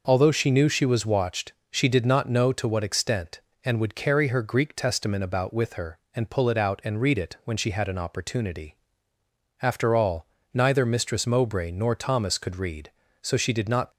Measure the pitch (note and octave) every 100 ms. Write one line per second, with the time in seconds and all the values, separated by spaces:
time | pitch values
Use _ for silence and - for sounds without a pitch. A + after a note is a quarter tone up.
0 | - C3 D3+ C#3+ D3 C3 D3 - C3+ A#2+
1 | A2 G#2 F2+ - - _ _ - C3+ B2+
2 | A#2 C3+ - A#2+ B2+ C3 A#2+ A2 G2+ -
3 | - G#2 E2 - _ _ C3 A#2 A2 -
4 | - C#3+ D3 B2+ G#2+ B2 D3 - C3 -
5 | A2 G2 F#2+ F#2 F#2 A2+ A2+ - E2 -
6 | _ - A2 - A#2+ A2 G2+ G2 A2+ G#2+
7 | C3+ C3 E2 - - A2 A2+ G2 F#2+ F#2
8 | F2 - - B2+ G#2 D#2+ D2+ _ _ _
9 | _ _ _ _ _ _ B2+ - A#2+ A2+
10 | G#2 E2+ - _ _ B2 C3 C3+ A#2+ A#2+
11 | - A2 A#2+ B2 A#2+ G2+ E2+ F2 A#2 A2+
12 | - C3 G2 - - F2+ F#2 D#2 D2 _
13 | _ _ - B2+ - A#2 G#2 B2 -